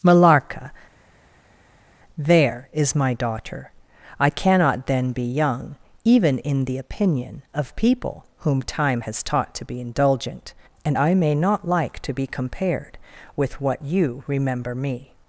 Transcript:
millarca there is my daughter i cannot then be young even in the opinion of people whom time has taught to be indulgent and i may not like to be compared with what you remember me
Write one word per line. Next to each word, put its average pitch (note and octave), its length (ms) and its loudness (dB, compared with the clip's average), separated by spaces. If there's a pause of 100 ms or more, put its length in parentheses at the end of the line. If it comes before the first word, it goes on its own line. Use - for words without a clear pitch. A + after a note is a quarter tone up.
millarca E3+ 680 4 (1500)
there C#3+ 540 4
is D3+ 220 0
my C3+ 200 2
daughter A#2+ 560 -6 (480)
i C#3+ 120 4
cannot E3 560 2
then B2+ 260 0
be B2 100 -6
young C#3 540 -4 (260)
even G3 360 4
in C#3 260 -2
the B2+ 120 -4
opinion C#3 680 -2 (120)
of C#3+ 220 -6
people B3 500 -2 (120)
whom C3+ 240 0
time C3+ 380 -2
has A2+ 220 -8
taught - 340 -4
to A#2+ 100 -12
be B2 140 -10
indulgent C3 760 -2 (320)
and C#3 120 0
i D3 180 2
may D#3+ 200 2
not F3 340 0
like E3+ 320 -2
to - 140 -8
be C3+ 120 -4
compared C3 720 -6 (380)
with C#3 240 -4
what C3+ 220 -2
you C#3+ 440 -2
remember B2+ 480 -4
me C3 400 -6 (160)